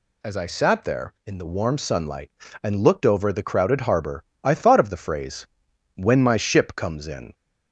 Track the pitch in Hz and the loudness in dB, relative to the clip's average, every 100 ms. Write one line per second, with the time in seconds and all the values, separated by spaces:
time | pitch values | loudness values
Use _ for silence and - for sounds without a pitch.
0 | _ _ - 98 85 - 156 220 - 64 | _ _ -8 -6 -6 0 2 2 -2 -6
1 | 65 _ - 95 82 90 113 143 - 92 | -8 _ -14 -10 -6 -2 -2 -2 -2 -2
2 | 76 69 73 _ - - 110 101 120 190 | -2 -8 -14 _ -20 -8 -4 4 4 4
3 | 123 101 101 98 - 98 95 135 - 90 | 2 2 0 -2 -2 0 2 0 0 0
4 | 78 69 _ _ 135 160 - 254 107 90 | -2 -10 _ _ -2 2 6 4 4 -4
5 | - 76 67 - - _ _ _ _ - | -6 -6 -6 -12 -18 _ _ _ _ -2
6 | 95 131 127 110 - 160 - - 92 76 | 2 4 4 2 2 2 2 -6 -6 -6
7 | 76 67 58 - _ _ _ | -10 -12 -14 -20 _ _ _